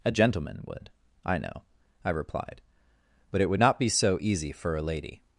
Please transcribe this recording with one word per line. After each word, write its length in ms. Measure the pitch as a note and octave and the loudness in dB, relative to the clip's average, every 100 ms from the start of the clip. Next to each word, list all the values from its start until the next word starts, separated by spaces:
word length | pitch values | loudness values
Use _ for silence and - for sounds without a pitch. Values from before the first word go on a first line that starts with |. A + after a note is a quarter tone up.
"A 80 | A#2+ | 0
gentleman 500 | A2+ A2+ F#2 C#2 G1+ | 4 4 2 -6 -10
would, 240 | - - - _ _ _ | -12 -12 -14 _ _ _
I 140 | - F2+ | -2 -2
know," 240 | G1+ - _ _ _ _ | -4 -12 _ _ _ _
I 60 | G2 | -4
replied. 540 | D#2+ D2 - - - _ _ _ _ _ _ _ | -4 -4 -8 -8 -16 _ _ _ _ _ _ _
"But 100 | G2 | 0
it 120 | F#2 | 2
would 100 | G2 | 6
not 180 | B2 - | 4 4
be 120 | A#2 | 0
so 280 | - G#2 F#2 | 2 2 2
easy 320 | G#2 F#2+ D2+ | 0 -2 -4
for 200 | - F2 | -6 -4
a 80 | D#2 | -2
lady!" 420 | D#2+ D#2 C#2+ - _ | -2 -4 -8 -16 _